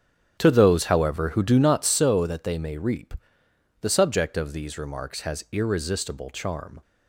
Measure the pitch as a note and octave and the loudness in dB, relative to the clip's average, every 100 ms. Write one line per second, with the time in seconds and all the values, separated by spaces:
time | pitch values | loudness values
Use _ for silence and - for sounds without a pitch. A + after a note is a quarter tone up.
0 | _ _ _ _ D#3+ A#2+ G2+ E2+ - F2 | _ _ _ _ 4 8 6 6 2 2
1 | D2+ D2 D#2+ A2 G2 B2+ D3 D3 - - | 2 -2 -2 -2 2 4 4 2 0 0
2 | C#3+ G2+ E2+ E2 F#2 E2 D#2 D2+ G#2+ G#2 | 2 2 0 -4 -6 -6 -6 -6 -4 -6
3 | - - _ _ _ _ _ _ G#2+ - | -8 -16 _ _ _ _ _ _ -2 2
4 | F#3 G2+ D#2+ - D2 D#2 D2+ D2+ D2 C2+ | 2 0 -2 -4 -6 -8 -10 -10 -10 -10
5 | C2 - D#2+ D2 - G2 A2+ F#2+ D#2 F#2+ | -12 -10 -8 -8 -8 -4 -2 -2 -2 -4
6 | - C2 C2+ - G2 D#2+ - C2+ _ _ | -6 -10 -12 -8 -8 -8 -12 -20 _ _